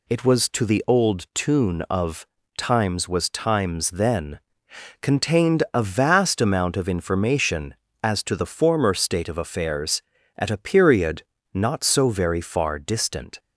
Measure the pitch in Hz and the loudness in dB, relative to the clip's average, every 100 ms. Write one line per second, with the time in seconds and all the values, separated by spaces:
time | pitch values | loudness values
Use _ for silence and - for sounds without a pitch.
0 | _ 113 123 127 - - 104 107 - 123 | _ 0 4 4 2 -2 0 2 4 4
1 | 113 92 - - - 147 107 82 - 92 | 4 0 -6 -6 0 2 2 -2 -4 -2
2 | 85 80 - _ _ - - 120 98 90 | -2 -6 -16 _ _ -12 0 0 2 -2
3 | - 90 - - 113 107 95 82 - 90 | -2 -2 -2 -4 -2 0 0 -2 -4 0
4 | 113 107 73 73 _ _ _ - - _ | 0 0 -4 -14 _ _ _ -20 -20 _
5 | - 139 - 165 165 160 - 120 107 92 | 0 0 2 2 4 2 0 0 -2 0
6 | 139 185 185 - 110 95 90 98 90 87 | 2 4 2 0 2 2 0 -2 -2 -4
7 | - 95 110 139 - 82 71 - _ _ | -2 -2 0 0 0 -4 -6 -14 _ _
8 | 110 104 - 95 92 - 160 165 113 92 | -4 -2 -4 -4 -4 2 2 4 2 2
9 | - 87 85 80 82 95 82 73 78 - | -2 -2 -2 -6 -6 -4 -2 -2 -4 -6
10 | _ _ _ - 101 107 - 190 175 113 | _ _ _ -6 -4 -4 2 4 6 6
11 | 82 78 _ _ _ 92 110 156 - - | 2 -4 _ _ _ -2 -2 -2 0 2
12 | 131 98 87 85 - 90 78 73 73 113 | 2 2 0 -2 -4 -2 -2 -4 -6 -4
13 | - 78 87 - _ | -4 -6 -12 -18 _